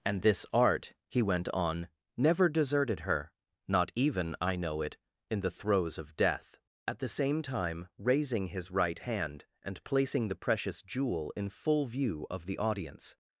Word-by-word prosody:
"And 100 -1 0
this 105 -1 +5
art," - - +4
he 125 - +2
went 90 -5 +1
on, 85 -1 -1 0.3
"never 165 +7 +6
deserted 145 - +2
her, - - -1 0.3
not 95 -2 +3
even, 105 - +1
I 90 +1 +2
know 80 -3 -2
it, 75 - -4 0.3
in 105 -2 -1
the 95 -1 0
throes 95 -4 +1
of 80 0 -10
death," - - +1 0.3
at - - -3
the - - -2
same 145 +2 +1
time 90 - -3
raising 125 -6 +2
his 90 -1 -6
right 90 -3 +2
hand 90 -12 -4 0.2
and 95 -1 -8
placing 135 -4 +2
the 95 - -3
precious - - -1
jewel 95 - -2
in 100 -1 -2
full 150 +7 +1
view 120 - -2
of 90 -2 -6
the 95 +1 -4
audience. 100 -8 -2
100 Hz, 170 wpm, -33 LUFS, 90-130 Hz, 0.3 s, never